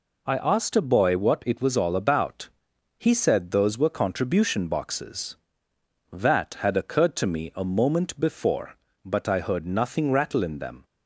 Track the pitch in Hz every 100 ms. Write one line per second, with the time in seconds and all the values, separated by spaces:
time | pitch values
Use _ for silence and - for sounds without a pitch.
0 | _ _ - 131 147 214 - 226 139 120
1 | 92 92 104 143 - 117 131 123 87 92
2 | 107 143 78 - - _ _ _ _ _
3 | 233 233 - 107 87 101 104 110 156 -
4 | 101 - 127 185 220 - 85 78 - -
5 | 58 - - - _ _ _ _ _ _
6 | _ 90 117 135 80 - 104 95 - -
7 | 165 - 104 80 80 - 92 95 131 165
8 | 180 - 160 - 107 71 - - _ _
9 | 95 101 - 95 87 90 82 98 120 -
10 | 147 135 143 131 87 73 65 64 _ _